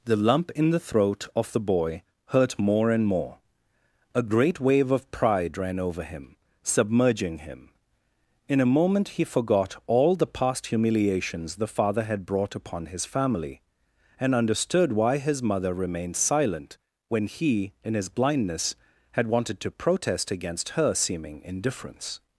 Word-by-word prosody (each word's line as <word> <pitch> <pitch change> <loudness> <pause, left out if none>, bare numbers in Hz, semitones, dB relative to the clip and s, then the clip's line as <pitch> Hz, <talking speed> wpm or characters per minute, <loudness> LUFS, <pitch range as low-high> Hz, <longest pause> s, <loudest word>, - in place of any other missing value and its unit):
The 115 -2 +3
lump 120 +11 +3
in 155 +1 +3
the 170 - +2
throat 100 -10 0
of 115 - -1
the 120 - 0
boy 85 -6 -1 0.3
hurt 130 -1 +3
more 105 +2 +3
and 115 -1 +3
more. 95 -4 -1 0.8
A 125 - +2
great 120 - +2
wave 135 +1 +4
of 135 0 0
pride 90 +1 0
ran 95 -1 -3
over 90 -1 -4
him, 80 -5 -13 0.3
submerging 110 -6 +2
him. 70 -5 -16 0.8
In 140 -1 +2
a 125 -1 +5
moment 185 +6 +3
he 170 - -1
forgot 115 -10 +1
all 130 +10 +5
the 165 -3 +2
past 130 -3 -2
humiliations 100 -7 0
the 110 0 -2
father 110 +1 0
had 105 -4 -4
brought 100 +2 -2
upon 85 -5 -9
his 90 0 -4
family, 110 - -2 0.6
and 130 0 +1
understood 120 +7 +2
why 115 +6 +3
his 145 -2 -2
mother 95 -5 -1
remained 90 -1 -5
silent 110 - +1 0.3
when 110 -2 0
he, 100 -5 -1
in 110 +1 -3
his 100 -4 -2
blindness, 120 - 0 0.4
had 120 -2 0
wanted 120 -4 -1
to - - -5
protest 180 +3 -1
against 90 -3 -4
her - - +3
seeming 75 -3 -1
indifference. 95 +1 -7
110 Hz, 155 wpm, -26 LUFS, 90-130 Hz, 0.8 s, a